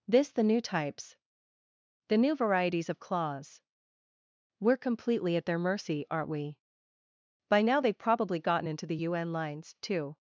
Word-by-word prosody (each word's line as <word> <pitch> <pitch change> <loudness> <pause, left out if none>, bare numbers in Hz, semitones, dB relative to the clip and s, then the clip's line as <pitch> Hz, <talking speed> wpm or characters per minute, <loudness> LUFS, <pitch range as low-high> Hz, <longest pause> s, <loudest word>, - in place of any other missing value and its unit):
"This, 260 +6 +5
the 235 - +1
new 220 +2 +4
types. 160 -10 -5 0.9
The 215 - +3
new 270 +7 +5
varieties 180 - +1
of 175 - -4
claws. 155 -5 -5 1.0
We're 240 +5 +4
completely 235 -7 -1
at 170 - -1
their 170 -2 0
mercy, 175 -5 -2
aren't 155 -2 -3
we? 150 -1 -6 0.9
By 205 0 +6
now 255 +7 +4
they've 230 -7 +1
probably 225 -6 +1
gotten 170 0 0
into 155 -1 -6
the 170 - -3
U 165 +2 -2
N 170 -1 -3
lines, 160 -1 -6
too. 155 -8 -4
175 Hz, 155 wpm, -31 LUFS, 160-225 Hz, 1.0 s, By